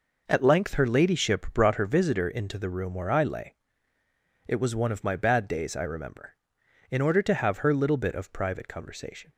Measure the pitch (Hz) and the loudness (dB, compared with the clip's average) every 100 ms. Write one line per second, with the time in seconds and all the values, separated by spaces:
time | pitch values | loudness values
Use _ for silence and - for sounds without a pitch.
0 | _ _ - - 131 165 208 - 127 123 | _ _ -2 4 6 4 2 0 2 4
1 | 185 175 - 98 - - 107 104 98 151 | 2 2 0 0 0 4 4 4 0 2
2 | 180 98 87 123 101 98 95 90 92 92 | 2 0 -2 -4 -6 -6 -6 -4 -6 -6
3 | 90 143 135 58 - _ _ _ _ _ | 0 0 0 -4 -10 _ _ _ _ _
4 | _ _ _ _ - 120 123 113 117 104 | _ _ _ _ -6 -2 -2 0 -2 0
5 | 101 95 110 123 101 80 78 - 82 80 | -2 0 2 2 0 -4 -4 -4 -6 -6
6 | 69 - - _ _ _ _ _ _ 131 | -10 -12 -20 _ _ _ _ _ _ -2
7 | 147 180 208 175 110 98 147 143 139 147 | 2 2 2 2 0 2 2 2 2 2
8 | 101 - - - 95 90 - 90 - - | 0 -4 -10 -4 -4 -4 -10 -12 -12 -12
9 | - - - | -14 -14 -20